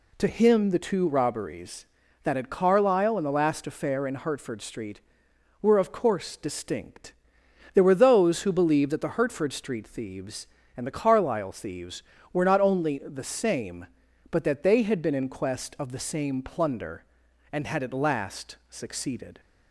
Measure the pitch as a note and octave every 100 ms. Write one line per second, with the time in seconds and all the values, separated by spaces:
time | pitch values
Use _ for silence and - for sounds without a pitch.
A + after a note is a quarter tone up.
0 | _ - F#3+ - A#3 A3+ G3+ F3 - G3
1 | F3 C#3 B2 A2+ F2+ E2+ F2 - - _
2 | _ _ E3 C3 A#2+ - F3+ G3+ G3+ F#3
3 | G#3 G#3+ D3 C#3+ D3+ D#3 D3+ - D3+ C3+
4 | C#3 C3+ E3 C#3+ - A2 - - G#2+ G2+
5 | _ _ _ _ _ _ G#3 G#3+ F#3 -
6 | A#3 F3+ - - D3+ - - C3+ - -
7 | - _ _ _ _ _ - - F#3 F#3
8 | C4 A3+ F3 E3 G3+ F3+ E3+ D3 C#3+ D3+
9 | D#3 - A#3+ - D3 - - A#2+ G#2 -
10 | G#2 F#2+ F#2+ - - _ _ - B2 -
11 | A3+ A3 D#3+ G#2+ F#2+ - A2 F2+ F2 -
12 | _ _ _ F3+ F#3 G3 G3 F#3 D#3+ C#3
13 | - D3+ D#3+ - A3+ D#3 G2+ F2 E2+ _
14 | _ _ _ E3+ D#3+ C#3 F#3 A#3 G#3 G3+
15 | D#3+ C#3 C3 - C#3+ C3 - - C3+ B2+
16 | - D#3+ C#3+ C3 C3 - D#3+ A2+ E2 E2
17 | _ _ _ _ _ D3 C#3+ D3+ B2+ C3
18 | D3+ B2 F#2+ - - - _ - A2+ -
19 | - A2+ F#2 - _ _ _